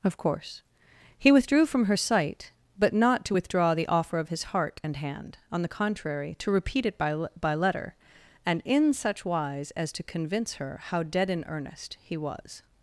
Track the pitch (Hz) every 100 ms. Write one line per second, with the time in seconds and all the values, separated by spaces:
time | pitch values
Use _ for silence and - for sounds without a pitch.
0 | 190 - 165 147 - - _ _ _ -
1 | - _ 269 277 - 285 320 262 202 202
2 | - 220 151 - - _ _ - 202 214
3 | 240 247 - 190 - 185 170 160 165 170
4 | 165 170 156 165 - 190 151 - 156 139
5 | 147 139 - - _ 175 170 - 208 208
6 | 156 147 147 165 - 196 - 269 226 -
7 | 151 151 165 - 160 151 185 - - _
8 | _ - - _ - 170 - 277 302 269
9 | 214 202 185 170 147 139 143 - 160 -
10 | - 170 156 208 226 - 135 - - 175
11 | 156 180 190 170 - 156 139 - - -
12 | - 165 147 - - - _ _